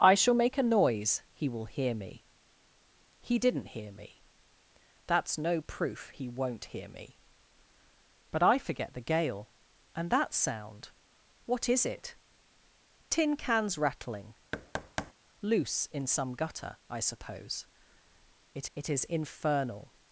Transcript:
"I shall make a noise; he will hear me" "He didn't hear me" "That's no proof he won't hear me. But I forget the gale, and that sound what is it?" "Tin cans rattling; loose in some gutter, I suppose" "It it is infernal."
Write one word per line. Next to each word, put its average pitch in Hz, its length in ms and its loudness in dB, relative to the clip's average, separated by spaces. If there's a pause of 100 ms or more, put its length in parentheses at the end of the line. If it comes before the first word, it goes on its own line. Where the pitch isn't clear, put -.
"I 190 140 10
shall 240 180 4
make 240 240 4
a 269 60 2
noise; 147 580 4 (100)
he - 160 -4
will 117 180 -4
hear 127 280 0
me" 95 320 -8 (960)
"He 240 160 0
didn't 196 380 0
hear 107 160 -8
me" - 320 -18 (840)
"That's - 300 0
no 165 240 0
proof - 480 -4
he - 180 -8
won't 123 380 -4
hear 95 220 -8
me. 92 320 -16 (1120)
But 160 100 0
I 202 160 8
forget - 380 -6
the 127 120 -8
gale, 139 400 0 (480)
and 170 140 -4
that 262 240 0
sound 107 560 -4 (560)
what 240 240 -2
is 247 160 2
it?" - 300 -8 (960)
"Tin 294 260 2
cans 220 400 0
rattling; 113 560 -2 (1080)
loose 202 460 0
in 139 200 -4
some 131 260 -2
gutter, - 460 -6 (100)
I 120 120 -6
suppose" - 680 -6 (880)
"It - 220 -8
it 151 160 -6
is 139 140 0
infernal." 147 880 -2 (200)